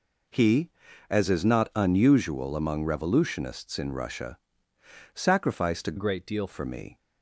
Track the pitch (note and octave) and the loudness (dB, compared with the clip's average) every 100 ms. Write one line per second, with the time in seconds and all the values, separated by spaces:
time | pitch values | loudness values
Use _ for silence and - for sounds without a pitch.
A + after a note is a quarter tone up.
0 | _ _ _ - A2 B2 F3 _ - - | _ _ _ 2 4 4 0 _ -20 -20
1 | _ G#2 F#2+ F2 G2+ A#2 A2 A2 F#2+ F#2 | _ 0 2 2 4 2 2 0 2 4
2 | B2+ C#3 F2 C#2 C2+ D2+ D#2 D2+ D#2 D2 | 6 4 2 -6 -4 -4 -2 -2 -2 -2
3 | E2 B2 F3 - C2 A#1 - - C#2 C2 | 0 2 0 -4 -8 -10 -10 -8 -6 -6
4 | A#1+ - B1 - _ _ _ _ - - | -8 -8 -12 -12 _ _ _ _ -20 -20
5 | - - - F#3 C#3+ - F2 E2+ - E2+ | -20 -4 0 2 0 -2 -4 -2 -6 -4
6 | G2+ F#2 - G#2 G2 - C2 B1 G1+ - | -4 -4 -6 -6 -6 -8 -8 -8 -14 -20
7 | _ _ | _ _